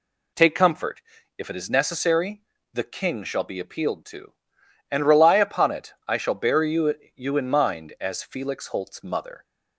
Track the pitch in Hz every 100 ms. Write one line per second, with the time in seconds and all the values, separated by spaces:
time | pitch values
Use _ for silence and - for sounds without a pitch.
0 | _ _ _ - 165 - 185 156 82 -
1 | _ - _ - 95 92 95 127 147 165
2 | 170 165 185 214 _ _ _ 117 - -
3 | 185 120 92 101 90 95 90 - 151 90
4 | - 82 - _ _ _ _ _ _ 143
5 | 147 151 160 202 202 - 147 82 - _
6 | - 117 - 98 120 147 156 160 151 -
7 | _ - 131 143 127 147 120 85 78 -
8 | 95 92 - 127 135 - - 104 95 -
9 | 90 87 - - _ _ _